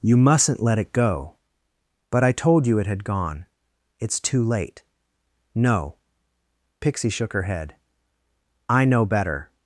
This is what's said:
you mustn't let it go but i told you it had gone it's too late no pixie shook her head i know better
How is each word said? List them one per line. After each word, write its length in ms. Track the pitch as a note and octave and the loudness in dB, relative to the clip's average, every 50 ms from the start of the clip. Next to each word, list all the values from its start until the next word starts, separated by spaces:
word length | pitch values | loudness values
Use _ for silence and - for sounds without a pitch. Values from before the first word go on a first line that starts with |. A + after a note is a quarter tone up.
| - | 4
you 140 | A2 A#2+ | 4 6
mustn't 460 | B2 B2+ C#3 D#3 D3+ - - C3 - A2 | 6 6 6 6 4 2 0 0 0 0
let 160 | A#2 A2 A2 | 0 0 0
it 140 | G2+ - - | -2 -2 0
go 420 | B2 A#2+ A2 F2 C#2+ C2+ D#2+ _ _ _ _ _ _ _ _ _ _ _ _ _ _ _ _ | 0 0 0 0 -4 -8 -12 _ _ _ _ _ _ _ _ _ _ _ _ _ _ _ _
but 140 | - B2 B2+ | 0 2 2
i 80 | B2+ | 2
told 340 | B2 - - E3 E3 E3 C3+ | 0 0 2 2 4 4 4
you 140 | A#2+ A2 G#2+ | 2 0 0
it 80 | G2 | 0
had 160 | G2+ G2+ F#2+ G2 | -2 -4 -6 -4
gone 420 | - G2+ F#2+ F2+ D#2+ D2+ D2+ F#2 _ _ _ _ _ _ _ _ _ _ _ | -6 -4 -4 -4 -6 -6 -10 -14 _ _ _ _ _ _ _ _ _ _ _
it's 200 | A2+ A2 - - | -8 -6 -6 -4
too 240 | - - - B2+ A#2 | -4 -2 -2 0 0
late 400 | A2+ A#2 G#2 E2 - _ - _ _ _ _ _ _ _ _ _ _ _ _ _ _ _ | 0 -2 -2 -4 -6 _ -20 _ _ _ _ _ _ _ _ _ _ _ _ _ _ _
no 440 | A2+ A#2+ B2+ A#2 F#2 D2 D2 - _ _ _ _ _ _ _ _ _ _ _ _ _ _ _ _ _ | 0 2 2 2 0 -2 -6 -12 _ _ _ _ _ _ _ _ _ _ _ _ _ _ _ _ _
pixie 340 | - D3+ C#3+ - - A2+ - | -4 -4 -4 -2 -4 -4 -4
shook 200 | - A#2 G#2+ - | -4 -6 -4 -4
her 100 | G2+ F2 | -4 -4
head 320 | G2 G2 E2 D#2 D2+ - _ _ _ _ _ _ _ _ _ _ _ _ _ _ _ _ _ _ | -4 -6 -6 -8 -12 -16 _ _ _ _ _ _ _ _ _ _ _ _ _ _ _ _ _ _
i 160 | - A#2 B2+ C3 | -2 0 2 2
know 220 | C3 B2+ A#2 A2 | 4 4 2 2
better 460 | G2 A2 G#2 F#2+ F2+ D2 C#2+ D#2 _ _ _ _ | 2 0 -2 -2 -2 -6 -6 -8 _ _ _ _